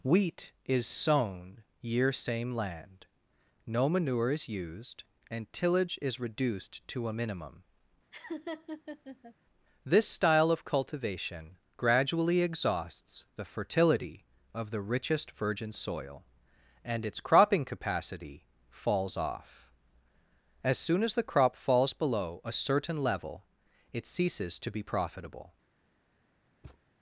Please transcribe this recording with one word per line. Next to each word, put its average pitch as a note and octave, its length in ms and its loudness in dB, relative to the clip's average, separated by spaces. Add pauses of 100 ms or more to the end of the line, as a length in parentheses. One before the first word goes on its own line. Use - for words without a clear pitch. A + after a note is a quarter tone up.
Wheat F3 480 2 (140)
is B2+ 220 0
sown G2+ 720 0 (180)
year A#2+ 320 2
same A#2+ 440 -2
land, F#2 500 -6 (600)
no B2 240 2
manure C3+ 420 2
is D#3 160 -4
used, F#2+ 560 -8 (260)
and A#2 220 -8
tillage F3+ 500 0
is B2+ 200 -2
reduced A#2 680 -2
to A#2 220 -4
a A2 40 -4
minimum. F#2 500 -6 (2250)
This F3 220 4
style D#3+ 420 4
of E3 140 0
cultivation G2 960 -4 (200)
gradually E3 640 2
exhausts G2+ 840 -2 (100)
the G#2 80 -8
fertility B2+ 840 0 (300)
of A2 160 -6
the G#2+ 100 -4
richest B2+ 560 -2
virgin G#2+ 340 -2
soil, D2 520 -6 (600)
and A#2 220 -4
its - 140 -4
cropping F3+ 440 6
capacity E2+ 840 -6 (220)
falls G2 480 -2
off. C#2+ 540 -6 (920)
As C3 160 2
soon F#3 240 2
as A#3 100 -2
the - 100 0
crop C3 320 4
falls C3 380 4
below G#2 500 -2
a A2+ 80 -4
certain C#3+ 460 0
level F#2+ 460 -2 (500)
it A#2+ 140 -4
ceases C3+ 500 0
to - 140 -6
be G#2 100 -4
profitable. F2 720 -4 (1500)